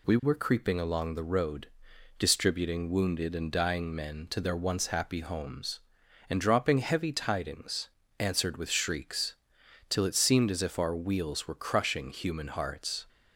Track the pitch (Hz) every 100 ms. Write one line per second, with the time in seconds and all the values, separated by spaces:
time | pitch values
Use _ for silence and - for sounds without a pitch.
0 | - 117 139 151 - 123 - 87 85 85
1 | 82 80 82 92 80 73 - - - -
2 | - - 98 - 98 85 85 85 85 92
3 | 92 82 82 85 80 87 87 87 85 80
4 | 76 76 82 - 90 87 90 90 - 82
5 | 82 87 80 82 71 - - - _ _
6 | _ - - 95 98 120 131 139 123 160
7 | 165 143 - 98 78 71 - - - _
8 | _ _ 101 92 92 80 82 - - 78
9 | - - - - _ _ - - _ -
10 | 95 - - 131 117 87 92 - 82 85
11 | 87 98 80 71 - 76 - 107 - -
12 | 76 - 95 80 71 - 69 73 - -
13 | - _ _